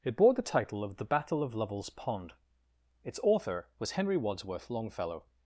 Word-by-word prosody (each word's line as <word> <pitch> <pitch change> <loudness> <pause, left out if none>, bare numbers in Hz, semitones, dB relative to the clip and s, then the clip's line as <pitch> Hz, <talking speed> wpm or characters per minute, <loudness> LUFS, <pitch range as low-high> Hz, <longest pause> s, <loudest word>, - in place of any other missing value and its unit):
It 130 -3 -2
bore 230 +6 +10
the 255 - 0
title 105 - 0
of 100 -1 -7
"The - - -6
Battle 150 +4 +1
of 130 -5 -4
Lovell's 100 -2 -4
Pond." 90 -8 -6 0.7
Its - - -8
author 205 - +3
was - - -3
Henry 190 0 +2
Wadsworth 95 - -4
Longfellow. 110 -8 -5
110 Hz, 175 wpm, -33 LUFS, -, 0.7 s, bore